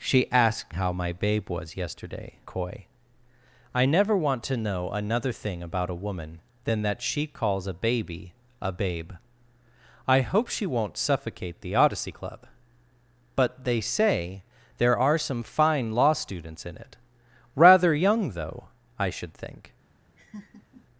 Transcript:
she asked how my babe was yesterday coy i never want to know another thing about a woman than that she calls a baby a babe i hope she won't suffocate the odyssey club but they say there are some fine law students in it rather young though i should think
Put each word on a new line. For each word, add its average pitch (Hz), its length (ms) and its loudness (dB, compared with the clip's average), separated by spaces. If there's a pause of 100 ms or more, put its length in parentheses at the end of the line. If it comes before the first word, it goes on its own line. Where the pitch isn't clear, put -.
she - 280 2
asked 117 440 2
how 90 240 0
my 87 180 -2
babe 104 380 -2
was 85 260 -4
yesterday 87 680 -8
coy - 400 -6 (880)
i 127 100 2
never 196 320 4
want 139 280 0
to 131 120 -2
know 98 340 -2
another 113 420 -2
thing 87 280 -6
about 90 300 -4
a 87 100 -6
woman 82 380 -6 (240)
than 110 200 -2
that 104 200 -2
she 147 240 -2
calls 98 400 -2
a 92 80 -4
baby 90 580 -2 (280)
a 95 100 -2
babe 87 420 -4 (920)
i 131 140 6
hope 214 260 0
she - 200 -4
won't 113 300 -2
suffocate - 680 -4
the 92 120 -4
odyssey 127 380 2
club - 360 -12 (880)
but 127 280 0
they 120 160 0
say 98 600 -2 (340)
there 120 220 4
are 139 180 4
some 123 260 -4
fine 143 500 0
law 123 200 4
students 82 540 -6
in 85 100 -8
it - 220 -18 (580)
rather 175 380 8
young 185 380 2
though 80 360 -6 (300)
i 98 100 2
should 87 240 -6
think - 400 -14 (1300)